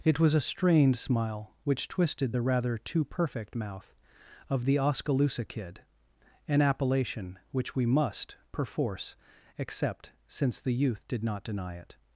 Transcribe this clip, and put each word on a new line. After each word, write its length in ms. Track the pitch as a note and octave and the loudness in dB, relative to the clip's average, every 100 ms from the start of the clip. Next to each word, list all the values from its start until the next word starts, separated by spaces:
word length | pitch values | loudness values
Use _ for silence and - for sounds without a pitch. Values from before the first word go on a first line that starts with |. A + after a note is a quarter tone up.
It 160 | D#3+ D3+ | 2 4
was 140 | D#3+ | 4
a 80 | D3+ | 4
strained 560 | - - F3+ D#3+ C#3 B2 | 0 0 4 8 6 4
smile 540 | - A#2+ A2 G#2+ G#2+ _ | 0 0 0 -6 -12 _
which 240 | - C3+ - | -2 -2 -2
twisted 460 | - E3+ - B2+ | 0 0 0 -2
the 100 | B2 | 0
rather 360 | A#2+ B2+ A#2+ A#2 | 0 0 0 -4
too 280 | - E3 | -2 -2
perfect 520 | D3 - E3+ A#2+ G#2 | 0 -2 -2 -4 -6
mouth 400 | A#2 G#2+ G2 - _ _ _ - - - | -6 -6 -8 -14 _ _ _ -20 -20 -4
of 160 | C3+ | -2
The 140 | B2 C#3 | 2 2
Oskaloosa 640 | C#3 C#3 - C3+ C#3+ - | 2 -2 0 2 2 0
Kid, 380 | A2+ - F2+ G2 _ _ _ _ _ _ - | -6 -8 -10 -14 _ _ _ _ _ _ -2
an 140 | C#3+ | 2
appellation 760 | C#3+ C3+ C3 C3+ B2+ A#2 F#2 F#2 _ | 2 2 2 2 0 -4 -8 -12 _
which 240 | C3 B2 | -4 -2
we 100 | C3+ | 0
must, 520 | A#2 C#3 C3 - - - _ | 2 2 2 -4 -12 -14 _
perforce, 640 | - C3 - B2 F#2+ - - _ - _ - | -6 -4 -2 -4 -4 -12 -14 _ -20 _ -10
accept 520 | G#2 - C3 G2 - _ _ | -8 -2 -4 -4 -16 _ _
since 340 | - C3+ - | -2 -2 0
the 120 | C3 | -2
youth 340 | B2 C3+ G#2+ - | 0 0 -2 -6
did 160 | A#2+ | -4
not 200 | A2+ G2+ | -4 -4
deny 320 | - G2+ F#2 | -6 -6 -6
it. 220 | F2 - - _ | -10 -14 -20 _